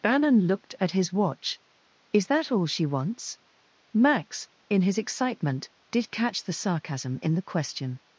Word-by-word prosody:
Bannon 245 - +5
looked 190 +2 -2
at 185 -3 +1
his 185 -1 +1
watch. 205 +1 0 0.5
"Is 210 -3 +4
that 295 0 +1
all 195 -8 +3
she 160 +2 0
wants?" 145 - -4 0.5
Max, 265 +7 +3 0.2
in 200 -2 +4
his 195 +3 +2
excitement, 215 - -2 0.2
did 235 -1 0
catch 235 +2 -1
the 185 - -4
sarcasm 150 -7 -3
in 160 - +1
the 180 - 0
question. 135 -7 -4
190 Hz, 155 wpm, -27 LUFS, 160-230 Hz, 0.5 s, Bannon